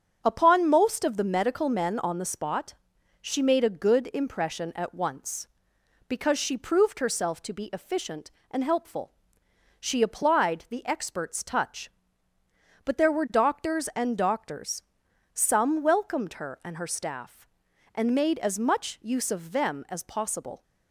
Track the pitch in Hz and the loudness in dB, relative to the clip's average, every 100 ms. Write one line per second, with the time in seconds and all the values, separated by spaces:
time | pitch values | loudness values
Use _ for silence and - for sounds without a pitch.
0 | _ _ 339 - 330 359 339 302 440 - | _ _ -4 4 6 6 6 6 4 2
1 | 320 202 202 185 214 - 277 220 170 214 | -2 0 0 0 0 0 0 2 0 0
2 | 175 175 180 - 151 196 - - _ _ | -2 -2 -6 -6 -4 -4 -6 -20 _ _
3 | _ _ - - 262 262 233 180 202 247 | _ _ -6 0 4 4 4 2 2 2
4 | 247 285 277 - 160 - 170 170 175 175 | 2 -4 -4 -2 -4 -4 -8 -6 -8 -4
5 | 170 135 - - - _ _ _ _ _ | -6 -4 -10 -10 -12 _ _ _ _ _
6 | _ 254 302 294 - 262 - 339 415 - | _ -2 0 0 -2 -6 0 4 4 2
7 | 254 - 175 165 - 190 214 190 - 359 | -4 0 -2 -4 -8 -10 -8 -10 -4 -6
8 | - 156 - _ _ 269 262 330 - 156 | -4 -12 -14 _ _ -4 0 -2 -2 -10
9 | - _ _ _ _ _ _ _ - 254 | -10 _ _ _ _ _ _ _ -4 0
10 | 220 - 294 320 185 165 - 247 - 311 | 0 2 2 4 2 -2 -8 -10 -6 -6
11 | - - - - - 247 143 - - _ | -6 -6 -6 -8 -4 -2 -2 -8 -16 _
12 | _ _ _ _ _ _ _ _ - 277 | _ _ _ _ _ _ _ _ -6 2
13 | 320 302 302 226 254 294 320 320 277 - | 2 4 2 4 4 0 -4 -4 -4 -2
14 | 247 214 185 220 - 151 - - _ _ | -2 2 0 0 -6 -12 -8 -10 _ _
15 | _ _ _ - - 214 247 311 294 370 | _ _ _ -2 2 4 4 2 4 2
16 | 415 311 190 - 147 127 170 165 170 - | 2 -4 -4 -6 -10 -8 -12 -8 -6 -6
17 | 165 131 120 - _ _ _ _ _ - | -6 -8 -12 -20 _ _ _ _ _ -2
18 | 226 254 311 320 208 196 240 349 - - | 2 2 2 0 -2 -2 0 0 -4 -12
19 | 214 254 - 190 165 196 247 143 - 175 | -4 -4 -2 -6 -4 -2 -2 -4 -10 -12
20 | - 214 214 180 131 - _ _ _ | -8 -6 -4 -6 -8 -16 _ _ _